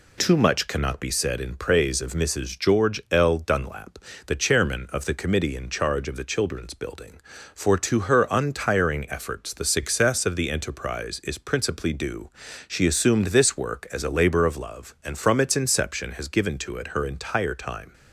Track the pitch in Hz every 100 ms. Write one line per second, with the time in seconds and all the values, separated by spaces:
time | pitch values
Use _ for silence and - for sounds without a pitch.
0 | _ - - 165 98 67 - 78 67 65
1 | 67 - 69 62 64 64 - 87 69 65
2 | 65 82 80 73 64 - - 104 110 104
3 | _ 85 85 82 78 73 64 52 - -
4 | - - - 73 - 135 80 64 60 69
5 | 67 76 85 98 80 65 64 - 78 69
6 | 67 65 65 - 101 64 55 - - -
7 | - - - - - - 104 98 - 117
8 | 95 127 - 123 143 139 - 101 85 73
9 | 69 - - 53 - - - - - -
10 | 117 127 - 87 78 78 76 71 64 60
11 | 58 - - - - 143 - 78 85 71
12 | 71 57 - - - - - - 87 -
13 | 123 113 92 117 135 - 62 57 - 67
14 | 69 76 87 85 85 69 62 60 - _
15 | 73 76 110 120 135 139 131 - - -
16 | 64 67 71 110 98 69 - 62 60 76
17 | 69 67 - 117 82 64 - 55 - _
18 | _